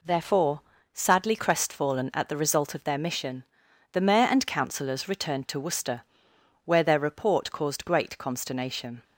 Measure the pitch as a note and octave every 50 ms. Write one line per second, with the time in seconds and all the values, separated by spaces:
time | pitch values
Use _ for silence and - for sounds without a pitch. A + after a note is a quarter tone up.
0 | _ - F3 E3+ - - G#3 F#3+ E3 C#3+ D3 D3 _ _ _ _ _ _ _ -
1 | - - F#3 F#3+ - A3 A3 - - - E3+ - - - - - D3 C#3 C3+ C3
2 | C3 C3+ - D3+ - - D3+ D3 D#3 D3+ - D#3 D3 - - C#3+ _ D3+ C#3+ C#3+
3 | D3+ C3+ - - - C3+ B2+ B2+ B2+ _ _ _ _ _ _ _ _ _ - F#3
4 | F#3+ G3 G3+ A3+ B3 - C4+ C4+ - - - D3+ C3 - - - C#3+ C3+ C3 C3+
5 | - - G3 _ - D#3+ C#3+ C3+ C3+ - - C#3+ C3+ - - - - - A#2+ A#2+
6 | - _ _ _ _ _ _ _ _ _ _ _ _ - E3+ E3+ D#3 E3 D3+ D3
7 | C#3+ D3+ - - - G#3+ F3 C#3 - - - - D#3 C#3+ C#3 - - - F3 D#3
8 | - - - _ - C3+ B2+ - - - C3 B2+ B2+ C3 - - - A#2+ A#2+ A#2
9 | _ _ _